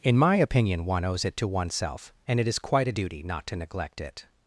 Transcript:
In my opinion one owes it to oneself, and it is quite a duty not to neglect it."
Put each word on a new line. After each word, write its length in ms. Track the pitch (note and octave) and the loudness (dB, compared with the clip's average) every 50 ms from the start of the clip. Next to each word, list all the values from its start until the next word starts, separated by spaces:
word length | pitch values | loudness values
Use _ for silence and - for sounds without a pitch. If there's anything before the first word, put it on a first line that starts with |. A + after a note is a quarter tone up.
| - | 4
In 140 | C3 A#2+ | 6 6
my 200 | B2+ D3+ F3 G3 | 6 6 6 6
opinion 480 | G3+ D#3+ - - B2+ A2+ G2+ F2+ E2 E2 | 4 4 4 4 2 4 2 0 -2 -2
one 200 | F2+ F#2 F2+ F2 | 0 0 0 0
owes 180 | F#2 F2+ F2+ - | 0 -2 -2 -2
it 140 | F#2+ - | -4 -4
to 100 | - A#2 | -4 -4
oneself, 640 | G2 F#2+ F#2 F2+ E2+ - - F#2 - A2 B2+ - - _ _ _ | -2 -2 -2 -2 -2 -4 -4 -4 -4 -6 -10 -14 -20 _ _ _
and 140 | - A#2+ A#2+ | -2 0 0
it 80 | A2+ | 0
is 100 | A#2 A2 | 0 -2
quite 300 | - - - C#3 C3+ C3 | -4 -2 0 0 2 2
a 40 | B2+ | 0
duty 320 | G#2+ G#2 F#2+ F2 - D2 D#2 | -2 -2 -4 -4 -6 -8 -8
not 240 | F2 F2 D#2+ - | -6 -6 -6 -6
to 80 | - - | -8 -8
neglect 440 | F2 E2 - - F#2 E2 D2 _ - | -8 -8 -6 -6 -8 -8 -8 _ -12
it." 280 | E2 C#2 _ - - _ _ _ _ | -12 -12 _ -16 -20 _ _ _ _